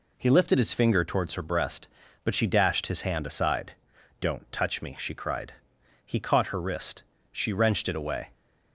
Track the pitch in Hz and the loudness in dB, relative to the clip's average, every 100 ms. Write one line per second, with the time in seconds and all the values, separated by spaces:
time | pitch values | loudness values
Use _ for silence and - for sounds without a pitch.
0 | _ _ 127 143 - 156 117 - 117 95 | _ _ 4 4 6 2 2 2 4 4
1 | 85 98 87 - 78 85 73 - - _ | 2 -2 -2 -4 -2 0 0 -4 -10 _
2 | - _ - - 107 104 95 - - - | -20 _ -2 0 2 4 4 2 -4 -4
3 | 92 85 71 - 82 62 - - _ _ | -2 -4 -4 -2 0 -2 -6 -20 _ _
4 | _ _ 85 69 - - 92 - 78 65 | _ _ -4 -4 -10 -4 -4 -4 -8 -10
5 | - 76 80 64 55 - _ _ _ _ | -10 -6 -6 -6 -8 -16 _ _ _ _
6 | _ 113 - 135 113 92 90 82 - - | _ -6 2 2 2 -4 -4 -4 -4 -8
7 | _ _ _ - - 95 110 101 - 80 | _ _ _ -6 -4 2 2 4 0 -2
8 | 73 65 53 _ _ _ _ | -4 -6 -8 _ _ _ _